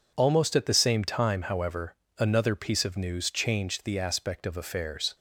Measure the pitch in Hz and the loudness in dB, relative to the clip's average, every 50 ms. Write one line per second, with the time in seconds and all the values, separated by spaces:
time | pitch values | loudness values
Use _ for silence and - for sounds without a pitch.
0 | _ _ _ - 131 139 151 160 151 - - 147 - - 117 - - 123 117 110 | _ _ _ 2 4 4 6 4 2 4 2 2 2 4 2 4 4 4 2 2
1 | 101 - - - 120 113 101 92 87 - 101 90 87 87 82 87 85 85 _ _ | 0 -2 0 0 2 2 2 0 -2 -4 -2 -2 -2 -2 -4 -6 -8 -8 _ _
2 | _ _ _ - 117 107 107 113 110 120 107 - - - 107 - - 98 90 98 | _ _ _ 0 2 4 4 4 4 2 0 0 -2 -2 -2 0 -2 -2 -4 -4
3 | 92 90 87 87 - - - - - 120 110 104 98 92 - - _ 110 101 95 | -4 -2 -4 -4 -4 -4 -4 -2 -2 0 0 0 -2 -4 -6 -6 _ -4 -2 -2
4 | 92 90 - - _ 98 90 _ - 101 85 87 78 - - 92 82 78 73 76 | -2 -2 -4 -4 _ -6 -8 _ -6 -6 -6 -6 -10 -6 -6 -6 -6 -6 -6 -6
5 | - - - _ | -6 -6 -6 _